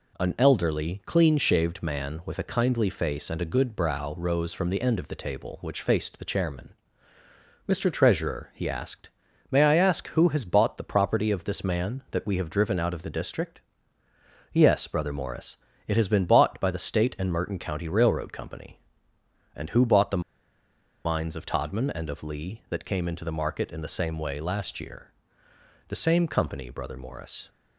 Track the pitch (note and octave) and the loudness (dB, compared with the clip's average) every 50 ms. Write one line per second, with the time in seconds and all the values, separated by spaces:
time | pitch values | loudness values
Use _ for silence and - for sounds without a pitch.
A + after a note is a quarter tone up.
0 | _ _ _ - F#2 F2+ - - B2+ C#3 C3 F#2 F2 D#2+ D2+ D2+ D#2 E2 F2+ G2+ | _ _ _ -2 -2 -2 2 4 6 6 6 6 2 0 0 0 -4 -4 -6 -6
1 | _ - - E3+ E3+ D#3+ D#3 D3 - - G2 E2 E2+ E2+ E2 - - D2+ D2 C#2+ | _ 0 2 4 4 6 4 2 2 2 4 4 2 0 -2 -4 -4 -4 -2 -2
2 | C#2 C#2+ D2+ E2+ F2 - E2 - - - - A#2+ A#2 B2+ B2 A#2 A2 F#2+ - - | -4 -4 -6 -6 -8 -6 -6 -6 -6 -4 -2 0 0 2 2 0 0 -2 0 -2
3 | F2 D#2 D2 D2 - - E2+ D#2+ E2+ D#2+ - C3 C3+ B2 G#2 - E2+ D#2+ C#2+ C#2+ | -2 -2 -2 -4 -4 -6 -4 -4 -4 0 0 0 0 0 0 -2 0 0 0 -2
4 | D2 D2 D#2 E2+ E2+ F2 E2+ E2+ E2+ E2+ - - F2+ F2 F#2 - - B2+ A#2 - | -4 -6 -6 -4 -2 0 0 0 -2 -4 -4 -4 -2 -2 0 0 0 0 0 -2
5 | D2 - - - - D2 C2+ C2 - - - - - D#2+ D#2 - - - A2+ F2+ | -4 -8 -10 -8 -8 -8 -8 -8 -8 -10 -10 -8 -8 -8 -8 -6 0 0 2 2
6 | - - - _ - - - G2 F2+ D#2+ C#2+ B1+ - - - _ _ _ _ _ | 0 -4 -6 _ -10 -4 -2 -2 -2 -2 -6 -10 -14 -18 -20 _ _ _ _ _
7 | _ _ _ - _ - - _ _ _ _ _ _ - F#3+ - - F3+ - - | _ _ _ -20 _ -20 -20 _ _ _ _ _ _ -2 -2 0 0 -2 2 6
8 | C3+ B2+ G2 D#2 E2 D2 B1+ A#1 - - _ - F#2 D2+ C2+ B1+ C2+ - - _ | 6 6 6 4 0 -4 -4 -6 -10 -14 _ -6 -4 -4 -4 -4 -6 -8 -12 _
9 | - - _ _ _ _ _ _ _ _ C3 C#3 D3+ D3 D3+ E3+ F#3 G3 E3+ - | -18 -20 _ _ _ _ _ _ _ _ 2 4 4 6 6 4 4 4 2 0
10 | - - - D#3 E3+ E3 B2+ D3+ A2 F2 - G2+ A2 A#2+ - - - - - G2+ | -4 -2 2 4 4 4 2 0 -2 4 4 4 4 4 -2 -8 -12 0 2 2
11 | G2 - - G2 G#2+ G#2+ G2+ F2+ - - G2 - - F#2+ F2 F2 F2 G2+ B2+ C3+ | 2 4 2 0 2 0 0 0 -2 -4 -4 -2 0 0 0 0 0 -2 -4 -6
12 | - _ - F#2 - G#2 G2 F2+ F2+ D#2+ - G2+ G#2 G2 G2+ F2 E2+ F2 F2 E2 | -8 _ -4 -4 -2 0 0 0 -2 0 2 2 2 2 2 0 0 -2 -2 -4
13 | - E2 D#2 - F2+ - - - F3 - _ - _ _ _ _ _ _ _ _ | -6 -4 -4 -4 -4 -2 -4 -4 -6 -6 _ -20 _ _ _ _ _ _ _ _
14 | _ _ _ _ _ _ _ - _ _ - - D#3+ A#2 D#2 - - - - E2 | _ _ _ _ _ _ _ -20 _ _ 4 6 6 6 6 4 -2 -4 -4 -2
15 | D2 D2 C#2+ C2+ C2+ B1+ A#1+ - - - - _ _ _ _ _ _ - G#2 A2+ | -2 -2 -4 -4 -4 -6 -6 -8 -10 -14 -16 _ _ _ _ _ _ 0 2 2
16 | G#2+ F#2+ G#2+ G2 F#2 F2 A2+ B2+ C#3 - - - - F#2 F2 - - - - A2 | 2 4 2 2 4 6 6 6 6 4 2 -2 -2 -2 0 -2 -4 0 2 2
17 | A2 B2+ - - F#2+ F#2 E2+ E2+ F2+ - G2+ F2 - - D#2 D#2 E2 D#2+ E2+ G#2+ | 2 2 0 -2 -2 0 0 -2 -2 -2 -4 -6 -4 -6 -6 -4 -4 -2 2 4
18 | A#2+ A2+ E2 C#2 A1+ - - - A#1 A1 - - - - - _ _ _ _ _ | 4 4 2 0 -4 -6 -10 -12 -10 -10 -12 -14 -14 -18 -20 _ _ _ _ _
19 | _ _ _ _ _ _ _ _ _ _ _ - D#2 D#2+ - A#2+ B2+ A#2 A2 G2 | _ _ _ _ _ _ _ _ _ _ _ -10 -8 0 2 2 4 6 6 4
20 | G2+ - - F2+ F2 _ _ _ _ _ _ _ _ _ _ _ _ _ _ _ | 4 4 0 -4 -4 _ _ _ _ _ _ _ _ _ _ _ _ _ _ _
21 | _ E2 E2 D#2+ D#2+ D#2+ D#2 D#2+ - - - D2 C#2+ D2 F2+ G#2+ C3 C#3 - D#2+ | _ -2 -2 0 -2 -4 -6 -8 -6 -2 -2 -2 -2 -2 -2 -2 -2 -2 -4 -4
22 | D#2+ D2 D2 - - D2+ D2+ D2 D#2 F#2 A2 - _ _ F2+ E2+ - - G2+ F#2 | -4 -6 -6 -6 -6 -8 -6 -6 -6 -8 -8 -10 _ _ -8 -6 -4 -4 -2 -2
23 | F2 E2+ E2 - E2 E2 D#2+ D#2+ D2+ D#2 - - - - E2+ D#2+ D#2 - - - | 0 -2 -4 -4 -4 -4 -4 -2 -2 -2 -2 -4 -6 -6 -4 -8 -6 -6 -4 -2
24 | F2 E2 D#2+ D#2+ D#2 C#2+ C#2 D2 D#2+ F2 F#2+ G#2 G2 - - - - - - - | -2 -2 -2 -4 -4 -4 -4 -4 -4 -4 -4 -4 -6 -6 -8 -8 -10 -10 -12 -18
25 | - _ _ _ _ _ _ _ _ _ _ _ - _ _ _ _ _ - - | -20 _ _ _ _ _ _ _ _ _ _ _ -20 _ _ _ _ _ -2 0
26 | - E3 E3 F3 F3 - - - F2 C#2+ - C#2+ C2 B1 - - B1+ - B1+ B1+ | 2 4 4 4 2 2 2 0 0 0 -4 -8 -8 -8 -8 -8 -8 -8 -10 -10
27 | B1+ B1 B1 A1 G1+ - - - - - _ _ _ _ _ | -10 -12 -12 -12 -12 -12 -12 -12 -14 -16 _ _ _ _ _